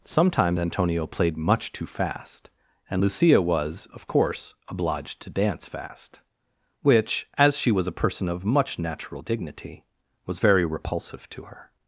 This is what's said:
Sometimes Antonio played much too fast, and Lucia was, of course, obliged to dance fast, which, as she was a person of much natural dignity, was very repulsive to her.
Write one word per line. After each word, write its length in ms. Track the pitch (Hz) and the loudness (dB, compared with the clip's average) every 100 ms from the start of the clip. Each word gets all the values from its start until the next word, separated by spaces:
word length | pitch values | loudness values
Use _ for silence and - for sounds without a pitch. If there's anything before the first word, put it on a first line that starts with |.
Sometimes 560 | - - 180 - 90 87 | 0 2 4 4 2 2
Antonio 500 | 87 - 90 85 80 | 0 0 0 0 -2
played 300 | - 85 80 | 0 0 2
much 360 | 82 110 - | 2 2 0
too 140 | - 85 | -8 -10
fast, 640 | - 92 - - - - _ _ _ _ | -4 -4 -4 -12 -18 -20 _ _ _ _
and 140 | 92 | 0
Lucia 400 | 98 - 170 120 | 2 4 6 6
was, 460 | 87 82 76 92 - | 4 0 0 -6 -12
of 120 | - - | -16 -2
course, 480 | 147 82 - - - - | 0 2 -2 -10 -14 -10
obliged 520 | 90 85 76 71 - | -4 -2 -2 -6 -14
to 100 | - | -6
dance 360 | 87 104 85 - | 0 0 -2 -8
fast, 540 | - - - - - _ _ _ _ _ _ | -10 -10 -14 -18 -18 _ _ _ _ _ _
which, 440 | 143 113 110 - - - | 4 4 4 -6 -6 2
as 180 | 143 143 | 4 4
she 160 | 127 | 2
was 140 | 98 90 | 2 0
a 160 | - | -2
person 260 | 101 - 90 | -2 0 -4
of 160 | 87 | -2
much 340 | 95 143 135 - | 0 0 0 -4
natural 440 | 82 80 - 71 | -4 -6 -10 -10
dignity, 640 | 73 117 80 - 82 78 _ _ _ _ - | -4 -4 -4 -10 -14 -14 _ _ _ _ -8
was 140 | 90 | 2
very 260 | 104 95 85 | 6 6 4
repulsive 640 | 78 - 87 - - - | -2 -4 -4 -6 -12 -14
to 140 | - | -16
her. 260 | - - - _ | -14 -18 -20 _